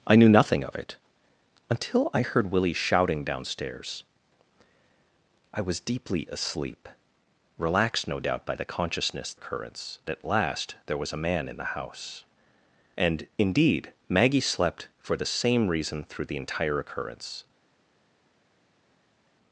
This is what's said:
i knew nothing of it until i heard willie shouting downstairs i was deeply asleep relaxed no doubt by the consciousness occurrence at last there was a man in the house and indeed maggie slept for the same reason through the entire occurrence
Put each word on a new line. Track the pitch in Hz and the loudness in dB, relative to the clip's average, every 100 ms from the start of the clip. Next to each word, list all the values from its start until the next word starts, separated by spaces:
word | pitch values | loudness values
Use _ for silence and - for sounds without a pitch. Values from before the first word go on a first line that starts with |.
| - | 8
i | |
knew | 113 113 | 10 12
nothing | 107 - 76 | 10 6 0
of | 67 | -2
it | - - - _ _ _ _ _ _ _ | -8 -10 -16 _ _ _ _ _ _ _
until | 120 - 240 277 | -4 0 0 0
i | - | -2
heard | 123 127 98 | 0 0 2
willie | 92 92 | 2 2
shouting | 80 - 92 90 78 | 0 2 4 4 0
downstairs | 71 67 65 - 67 64 - - _ _ _ _ _ _ _ _ _ _ _ _ _ _ _ | -2 -6 -6 -8 -8 -10 -12 -14 _ _ _ _ _ _ _ _ _ _ _ _ _ _ _
i | - | -6
was | 92 82 | -2 -4
deeply | - 123 - 90 - | -2 -6 -2 -4 -2
asleep | - - 82 67 58 - - _ _ _ _ _ - | -6 -6 -4 -6 -8 -20 -20 _ _ _ _ _ -4
relaxed | 82 92 113 - - | 0 2 2 -2 -4
no | 69 | -4
doubt | 67 64 | -2 -4
by | - 64 | -4 -6
the | |
consciousness | 73 - 85 - - 71 60 | -6 -2 -2 -2 -4 -6 -10
occurrence | - - 62 57 - - - - | -14 -10 -8 -10 -12 -16 -12 -10
at | 76 | -8
last | - 107 80 62 - - - | 0 0 0 -4 -10 -12 -6
there | 71 | -4
was | 73 | -4
a | 76 | -4
man | 82 87 65 | -2 -2 -4
in | 62 | -8
the | 69 | -8
house | - 64 - - - _ _ _ _ _ _ _ - | -8 -10 -12 -16 -16 _ _ _ _ _ _ _ 0
and | 87 82 - - | 0 0 -6 0
indeed | 98 92 156 76 - _ _ | 2 4 4 2 -4 _ _
maggie | 90 127 139 | 4 4 2
slept | - - 87 - - _ | -2 0 0 0 -18 _
for | - | -4
the | 80 | -4
same | - - 120 123 101 | -2 -2 0 2 2
reason | 82 76 78 | 0 -2 -6
through | 73 - | -8 -8
the | 73 73 | -6 -6
entire | 67 - 78 73 | -6 -4 -2 -2
occurrence | - - 58 58 - - - _ _ _ _ _ _ _ _ _ _ _ _ _ _ _ _ _ _ _ _ | -6 -10 -10 -10 -14 -16 -18 _ _ _ _ _ _ _ _ _ _ _ _ _ _ _ _ _ _ _ _